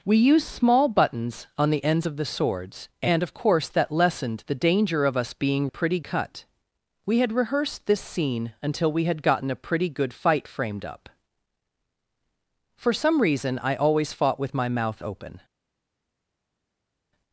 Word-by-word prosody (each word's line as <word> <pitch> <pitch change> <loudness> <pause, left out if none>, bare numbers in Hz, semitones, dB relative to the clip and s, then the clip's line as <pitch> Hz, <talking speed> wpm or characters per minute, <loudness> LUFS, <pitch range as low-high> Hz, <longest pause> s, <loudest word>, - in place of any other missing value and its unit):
We 210 +3 +4
used 290 +7 +6
small 245 +3 +4
buttons 120 - 0
on 150 0 +3
the 150 -2 0
ends 160 +3 +1
of 155 -4 -4
the 155 - -3
swords, 90 -8 -4
and 170 -1 +2
of 180 - -4
course 170 - +2
that - - 0
lessened 155 -9 0
the 145 - -2
danger 170 0 +2
of 135 -2 +1
us 120 -2 -2
being 140 0 -1
pretty 170 +6 -2
cut. 150 - -5 0.6
We 225 +4 +2
had 250 -3 +2
rehearsed 275 +5 -1
this 205 -1 +2
scene 120 -8 -4
until 150 +2 -1
we 165 +1 0
had 165 -3 -2
gotten 135 - +2
a 130 - -2
pretty 175 +5 -2
good 140 -4 -3
fight 160 +1 +1
framed 105 -6 -6
up. - - -12 1.7
For 240 - 0
some 310 +5 +2
reason 135 - +1
I 130 +2 -2
always 150 +1 +2
fought 135 -3 0
with 135 -1 -5
my 125 -3 -1
mouth 115 -3 -3
open. - - -11
155 Hz, 165 wpm, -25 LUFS, 135-185 Hz, 1.7 s, used